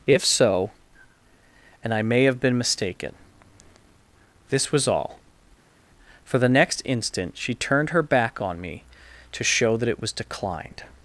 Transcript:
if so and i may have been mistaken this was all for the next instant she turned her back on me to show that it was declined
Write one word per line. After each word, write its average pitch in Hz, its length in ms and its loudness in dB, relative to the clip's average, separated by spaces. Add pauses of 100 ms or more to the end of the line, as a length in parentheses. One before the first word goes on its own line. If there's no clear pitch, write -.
if 156 180 4
so 98 460 2 (1120)
and 113 120 -2
i 110 80 0
may 120 220 4
have 127 140 2
been 127 180 2
mistaken 95 540 -4 (1400)
this 135 220 -2
was 143 160 0
all - 340 -2 (1080)
for 131 100 -2
the 123 100 4
next 135 360 4
instant 110 500 -4
she - 200 -6
turned 147 360 0
her 165 120 0
back 123 380 0
on 90 200 -6
me 90 220 -10 (500)
to - 100 -10
show 113 340 2
that 120 120 -2
it - 120 -2
was 110 120 -6
declined - 760 -10 (180)